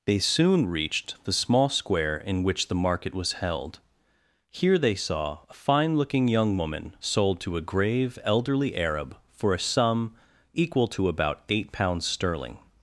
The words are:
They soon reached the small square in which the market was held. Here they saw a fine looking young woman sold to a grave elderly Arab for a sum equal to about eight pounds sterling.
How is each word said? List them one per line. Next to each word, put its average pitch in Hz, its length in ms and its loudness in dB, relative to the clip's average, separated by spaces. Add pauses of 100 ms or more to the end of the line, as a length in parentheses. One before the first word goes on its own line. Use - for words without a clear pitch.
They 104 140 2
soon 170 480 4
reached - 580 -4
the 92 80 -2
small 127 360 2
square 80 480 0
in 92 260 -2
which 92 240 0
the - 80 -2
market 90 380 0
was 92 200 -4
held. 80 460 -6 (720)
Here 185 280 2
they 127 180 2
saw 76 440 -4 (100)
a - 40 -20
fine 151 460 0
looking 139 300 2
young 110 300 2
woman 80 460 -6
sold 98 400 0
to 87 160 -4
a 82 60 -4
grave 110 640 -2
elderly 131 520 0
Arab 76 400 -2 (160)
for 101 220 0
a 87 40 -2
sum 113 560 0 (380)
equal 135 360 2
to 95 200 0
about 80 400 -2
eight 107 240 -2
pounds 90 340 -2
sterling. 67 520 -4 (240)